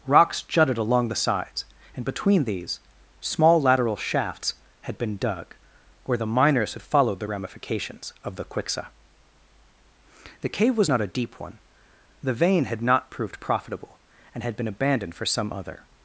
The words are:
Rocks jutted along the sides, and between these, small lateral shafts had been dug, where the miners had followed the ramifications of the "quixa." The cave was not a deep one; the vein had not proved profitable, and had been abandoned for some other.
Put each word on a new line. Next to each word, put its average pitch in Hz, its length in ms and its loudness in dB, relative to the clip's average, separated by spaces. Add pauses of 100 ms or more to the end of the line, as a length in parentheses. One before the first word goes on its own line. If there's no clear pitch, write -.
Rocks 156 340 6
jutted 135 380 2
along 117 300 2
the 107 60 -4
sides, - 500 -2 (300)
and 127 80 -6
between 156 420 2
these, 95 340 -6 (400)
small 160 420 4
lateral 127 340 4
shafts - 600 -4 (260)
had - 160 -8
been 107 200 -4
dug, 98 380 -4 (500)
where 123 120 0
the 110 80 -2
miners 123 480 2
had - 80 -12
followed 120 380 2
the 104 80 -6
ramifications - 880 -8 (100)
of 95 140 -8
the 92 80 -8
"quixa." - 460 -6 (1500)
The 123 80 -4
cave 233 280 2
was 165 140 4
not 127 120 2
a 107 60 0
deep 117 340 -6
one; 85 200 -14 (600)
the 131 120 -2
vein 165 320 2
had 107 160 -4
not 127 280 2
proved - 300 -8
profitable, - 580 -6 (360)
and 110 100 -8
had 117 100 -4
been 113 140 -4
abandoned 107 460 -2
for - 100 -8
some 107 260 -2
other. - 360 -10 (180)